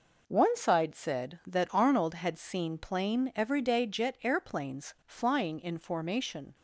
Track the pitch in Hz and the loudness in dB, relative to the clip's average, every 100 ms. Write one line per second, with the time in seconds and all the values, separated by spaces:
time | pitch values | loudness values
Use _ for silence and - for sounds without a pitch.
0 | _ _ _ 190 349 480 - 175 160 - | _ _ _ 4 4 4 4 4 2 -4
1 | - 131 127 170 - 180 175 190 254 254 | -4 -4 -4 -10 -4 0 2 4 6 4
2 | 165 170 175 160 - 185 165 160 - 185 | 2 0 -4 -4 -6 -4 -4 -6 -4 -2
3 | 196 233 262 - 220 285 240 240 240 196 | 0 0 0 -2 0 0 2 2 0 -2
4 | 247 262 233 320 - 165 139 135 - - | -4 -2 -2 -2 -2 -6 -4 -8 -10 -18
5 | _ - 240 285 175 156 175 170 - 165 | _ -2 0 2 0 -4 -6 -6 -4 -4
6 | 160 220 - 160 143 - | -2 -2 -4 -10 -14 -18